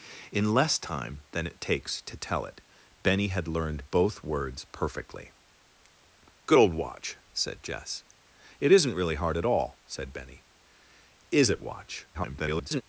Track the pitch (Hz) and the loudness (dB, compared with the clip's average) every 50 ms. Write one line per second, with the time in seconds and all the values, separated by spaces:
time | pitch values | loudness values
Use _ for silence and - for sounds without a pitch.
0 | - - - - - - - 101 104 107 110 123 151 156 - - - - 82 69 | -20 -18 -18 -18 -18 -4 -2 0 0 2 4 2 2 2 0 -2 -2 -6 -6 -6
1 | 58 57 71 73 - _ - 85 80 82 - - - - 87 71 - - - - | -6 -8 -10 -12 -14 _ -6 -4 -4 -4 -8 -8 -2 -2 -2 -2 -2 -8 -10 -8
2 | - - - - - - 87 73 - - - - _ _ - - - - _ _ | -10 -14 -12 -12 -6 -4 -4 -4 -4 -6 -12 -18 _ _ -20 -20 -20 -20 _ _
3 | - 95 95 98 104 98 92 95 80 82 80 82 80 78 76 73 71 - - 90 | 0 0 2 2 0 0 -2 -2 -4 -2 -2 -2 -2 -2 -4 -6 -8 0 2 2
4 | 90 104 - - - 73 76 71 69 67 65 - - _ - - 85 73 - - | 2 2 0 -6 -6 -4 -4 -4 -4 -6 -8 -12 -14 _ -6 -6 -6 -4 -4 -8
5 | - - - - - - - _ _ _ _ _ _ _ _ _ _ - _ _ | -12 -10 -14 -16 -16 -18 -20 _ _ _ _ _ _ _ _ _ _ -20 _ _
6 | _ _ _ _ - - _ _ _ - 156 139 113 95 82 80 71 62 - - | _ _ _ _ -20 -20 _ _ _ 6 8 8 8 8 6 -2 -4 -6 -8 -10
7 | - - - - _ - - - - - 50 - - - 67 52 - - - - | -12 -12 -12 -14 _ -12 -6 -6 -6 -6 -6 -10 -10 -10 -10 -10 -10 -12 -12 -12
8 | - _ - _ _ _ _ - - - - - - 143 185 196 151 131 92 87 | -14 _ -20 _ _ _ _ -20 -20 -20 -8 -2 6 8 8 8 8 4 0 0
9 | 90 85 78 73 85 82 87 85 80 120 120 80 65 60 - _ _ - - - | 0 0 0 0 0 0 0 0 0 2 2 0 0 -2 -8 _ _ -14 -10 -10
10 | 73 65 67 67 64 65 65 - _ _ _ _ _ _ - - - - - - | -10 -10 -10 -14 -14 -14 -20 -20 _ _ _ _ _ _ -20 -20 -20 -20 -20 -20
11 | - _ _ _ _ _ - 151 135 104 95 - - 58 - - - - - - | -20 _ _ _ _ _ 4 4 6 6 4 0 -4 -12 -12 -12 -14 -14 -14 -14
12 | - _ _ 92 92 - 69 65 78 76 78 82 - - 151 135 - | -14 _ _ -8 -6 -6 -4 -4 -4 -2 -2 -4 -4 -4 -6 -4 -4